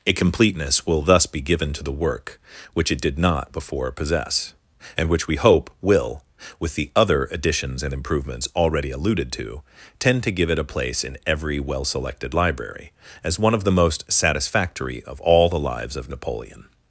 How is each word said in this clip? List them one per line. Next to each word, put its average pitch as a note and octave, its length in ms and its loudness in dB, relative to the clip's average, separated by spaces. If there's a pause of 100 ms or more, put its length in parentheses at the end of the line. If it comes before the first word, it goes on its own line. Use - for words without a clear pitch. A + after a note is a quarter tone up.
A G2 60 4
completeness F2+ 720 2
will D#2+ 160 2
thus F2+ 240 6
be D2+ 140 -6
given D#2 320 0
to C#2+ 100 -8
the C#2+ 80 -4
work C#2+ 500 -4 (320)
which E2 180 0
it C#2+ 100 -2
did D2 180 -2
not E2+ 320 2
before C2 400 -6
possess, - 640 -4 (420)
and E2+ 120 0
which E2 180 0
we D#2+ 80 0
hope E2+ 340 6 (100)
will, C#2 440 2 (360)
with E2 140 -4
the D2 220 -4
other E2+ 300 4
additions C2+ 580 -4
and C#2+ 100 -6
improvements C2 640 -4
already D#2 340 2
alluded C#2+ 440 -2
to, A1 280 -10 (380)
tend B2+ 240 2
to A#2 80 -2
give F2 180 0
it D#2+ 80 2
a D#2 60 -2
place C2 400 -4
in C2 240 -10
every D2+ 320 -2
well C#2 260 -4
selected B1+ 480 -6
library, C2+ 600 -4 (300)
as E2+ 140 -4
one A2 160 4
of G#2+ 100 0
the G2 80 4
most E2+ 400 2
satisfactory D2 920 -2
of C2+ 180 -16
all E2+ 280 6
the F2+ 100 0
lives A#1+ 360 -4
of B1 140 -8
Napoleon. A#1+ 640 -10 (180)